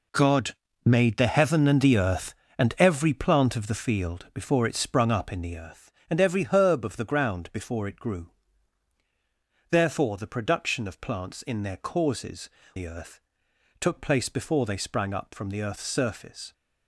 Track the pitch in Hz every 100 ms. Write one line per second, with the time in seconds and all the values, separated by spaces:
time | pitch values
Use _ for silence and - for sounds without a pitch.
0 | _ - 139 139 101 - _ _ 120 120
1 | 120 104 120 - 143 160 143 143 135 113
2 | 92 90 - - _ - 117 - 185 139
3 | 160 131 - 151 127 117 104 110 - 104
4 | 87 87 - - - 135 113 - - 135
5 | 117 107 - 92 85 82 80 - - _
6 | _ 170 190 185 170 196 190 151 107 -
7 | 113 147 131 90 87 113 - 117 101 -
8 | 120 92 85 _ _ _ _ _ _ _
9 | _ _ _ _ _ _ _ 170 165 -
10 | 131 98 107 127 107 165 - - 101 -
11 | - 104 92 - - 110 101 95 - 175
12 | 156 117 - - - _ _ 95 85 85
13 | - - _ _ _ _ _ _ 180 170
14 | - 139 - 131 - 156 110 98 - 120
15 | 98 98 - - 101 104 104 101 - -
16 | 120 - - - - _ _ _